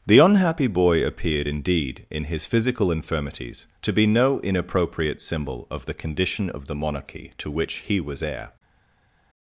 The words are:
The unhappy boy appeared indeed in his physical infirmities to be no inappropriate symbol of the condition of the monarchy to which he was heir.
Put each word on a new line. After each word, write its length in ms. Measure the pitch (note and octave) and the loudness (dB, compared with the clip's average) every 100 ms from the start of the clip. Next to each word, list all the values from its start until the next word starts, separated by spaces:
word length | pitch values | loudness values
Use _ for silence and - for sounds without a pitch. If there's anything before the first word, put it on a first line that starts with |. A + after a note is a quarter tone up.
| - | 8
The 100 | A2+ | 8
unhappy 480 | F3 G#3 F3+ E3 | 8 6 4 2
boy 400 | C3 F#2 F2 E2 | 0 4 4 4
appeared 420 | C2+ - F2 D2+ | 0 -2 -2 0
indeed 600 | C#2+ D2 C#2+ F2 C2+ - - | -2 -2 0 0 0 -8 -10
in 160 | D2+ | -8
his 200 | D2+ D#2+ | -6 -6
physical 440 | - A#2 A#2 B2 F#2+ | 0 0 0 0 0
infirmities 760 | D#2+ - D#2+ C#2+ - A#1+ A1 - _ | 0 -2 -4 -4 -8 -10 -12 -16 _
to 140 | - | -2
be 120 | G2+ G#2+ | 2 4
no 340 | A2 C3 C#3 | 4 2 0
inappropriate 840 | G2 F#2+ E2+ F#2+ E2+ - D#2 - | 0 -2 0 0 0 0 -4 -2
symbol 440 | - D#2+ C#2 B1 - | -4 -4 -4 -8 -8
of 160 | D2 - | -10 -8
the 80 | |
condition 560 | D2+ E2 D2+ F#2 - G2 | -8 -6 -2 -2 -2 -4
of 160 | C2 C#2 | -6 -8
the 80 | |
monarchy 580 | D2 D2+ C#2+ - - - - | -4 -4 -4 -10 -16 -16 -12
to 120 | D#2 | -6
which 340 | D2+ D2+ - | -4 -4 -6
he 160 | - G2+ | -2 -2
was 200 | C#2+ C#2 | -2 -4
heir. 340 | D#2 B1+ A1 _ _ _ _ _ _ _ _ _ | -6 -6 -12 _ _ _ _ _ _ _ _ _